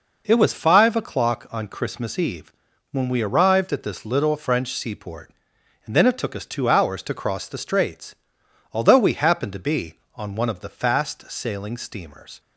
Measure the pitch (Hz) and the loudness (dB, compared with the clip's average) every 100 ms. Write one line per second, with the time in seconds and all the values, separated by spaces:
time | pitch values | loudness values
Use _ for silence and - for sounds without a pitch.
0 | _ _ - 233 160 - 160 185 226 220 | _ _ 0 4 4 2 4 6 6 2
1 | 220 139 120 117 - 113 107 - 120 - | -2 0 0 0 -6 -6 -6 -4 -6 -4
2 | 117 - 160 87 - _ _ _ _ 135 | -6 -2 -2 -4 -12 _ _ _ _ -4
3 | 127 123 104 131 190 190 190 143 107 95 | 0 0 2 4 4 4 0 -4 -4 -8
4 | 107 131 151 147 - 123 131 - 117 101 | -2 0 0 -2 0 0 -2 -6 -8 -8
5 | 92 80 - _ _ _ _ _ - 117 | -10 -12 -16 _ _ _ _ _ 0 4
6 | 226 254 - 101 - - 123 165 135 95 | 4 2 -6 -6 -8 -2 2 2 2 -4
7 | - - 107 98 - - - 196 123 - | -6 -4 -4 -4 -6 -12 -4 -2 -2 -6
8 | - _ _ _ _ _ _ 110 123 247 | -20 _ _ _ _ _ _ 0 6 6
9 | 196 - 156 165 107 92 139 151 85 _ | 6 2 0 0 -4 -6 -4 -4 -4 _
10 | _ - 104 101 120 95 98 _ 120 131 | _ -10 -8 -2 -2 -4 -10 _ 0 0
11 | 151 - - - 120 101 104 120 - 104 | -2 -10 -14 -8 -6 -6 -6 -8 -10 -12
12 | 80 - - - _ | -12 -16 -20 -20 _